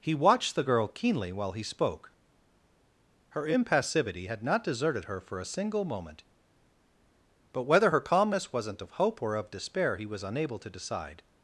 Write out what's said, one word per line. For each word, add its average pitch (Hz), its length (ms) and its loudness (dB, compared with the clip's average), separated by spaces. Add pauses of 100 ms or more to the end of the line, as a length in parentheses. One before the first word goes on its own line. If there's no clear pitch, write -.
He 160 140 0
watched 196 400 4
the 156 80 2
girl 117 240 4
keenly 120 480 -2
while 98 180 -2
he 107 120 -6
spoke. - 500 -4 (1160)
Her 151 180 -6
impassivity 143 800 2
had 107 160 -6
not 196 200 0
deserted 131 420 -2
her 95 160 -6
for - 200 -8
a 90 40 -6
single 208 400 -4
moment: 92 380 -8 (1300)
but 131 120 -4
whether 175 280 6
her 156 120 4
calmness 202 520 2
wasn't 107 280 -4
of 90 100 -12
hope 220 320 0
or 107 120 -2
of 107 160 -4
despair 113 460 -4
he 107 80 -8
was 104 180 -8
unable 120 360 -6
to - 100 -14
decide. 87 540 -10 (200)